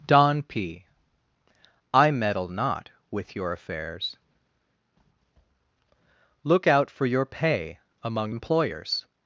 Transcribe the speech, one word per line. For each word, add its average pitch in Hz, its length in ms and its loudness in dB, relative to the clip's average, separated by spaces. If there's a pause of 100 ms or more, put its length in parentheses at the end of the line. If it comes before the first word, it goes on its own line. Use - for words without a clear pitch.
Don 143 340 6
P. 90 440 -8 (1080)
I 143 160 6
meddle 104 380 -2
not 92 420 -6 (220)
with 98 240 -8
your 92 180 -4
affairs. 82 640 -10 (2250)
Look 175 220 2
out 143 240 6
for - 160 -4
your 127 200 0
pay 101 520 -4 (260)
among 110 300 -4
employers. 117 760 -4 (180)